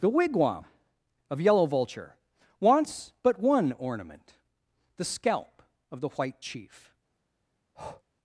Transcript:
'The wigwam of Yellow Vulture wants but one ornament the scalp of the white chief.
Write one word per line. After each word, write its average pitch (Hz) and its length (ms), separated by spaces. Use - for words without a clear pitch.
'The 180 80
wigwam 202 560
of 135 100
Yellow 190 280
Vulture 127 500
wants 269 640
but 247 180
one 220 340
ornament 107 600
the 175 80
scalp - 560
of 127 100
the 143 80
white 135 320
chief. - 560